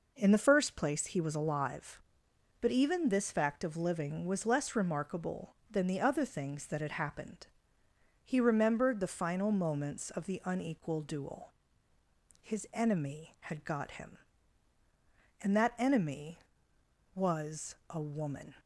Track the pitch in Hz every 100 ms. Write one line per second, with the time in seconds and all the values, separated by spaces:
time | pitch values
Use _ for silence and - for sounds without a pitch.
0 | _ - 196 208 - 294 285 - 147 147
1 | - 190 160 151 156 143 135 143 - -
2 | _ _ _ _ _ _ 233 247 285 359
3 | 302 196 - - 147 - 165 160 175 165
4 | 147 160 175 190 220 254 - 233 185 147
5 | 147 180 165 - - _ _ 214 180 190
6 | 247 285 247 - 139 143 - 151 151 -
7 | 147 - - - - _ _ _ _ _
8 | _ _ - 254 240 220 220 226 262 220
9 | 180 - 170 180 208 202 165 147 143 -
10 | - - 160 185 - 185 165 156 - 156
11 | 147 151 139 - - _ _ _ _ _
12 | _ _ _ _ - 214 - - 226 190
13 | 139 151 160 _ - 156 - 143 - -
14 | - - _ _ _ _ _ _ _ _
15 | _ _ _ _ 202 208 233 - 254 269
16 | 156 135 147 165 _ _ _ _ _ _
17 | _ 185 185 160 151 156 - - _ 160
18 | 151 147 151 135 - -